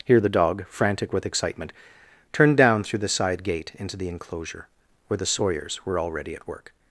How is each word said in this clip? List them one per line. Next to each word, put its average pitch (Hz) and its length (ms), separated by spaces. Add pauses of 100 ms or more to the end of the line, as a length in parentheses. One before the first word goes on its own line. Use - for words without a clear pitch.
Here 123 140
the 101 100
dog, 92 380
frantic 104 460
with 95 120
excitement, 85 480 (600)
turned 151 240
down 117 260
through 110 160
the 101 80
side 92 360
gate 85 340
into 98 200
the 92 100
enclosure, 85 600 (400)
where 104 100
the 95 80
sawyers 87 600
were 92 140
already 80 340
at - 140
work. - 260 (160)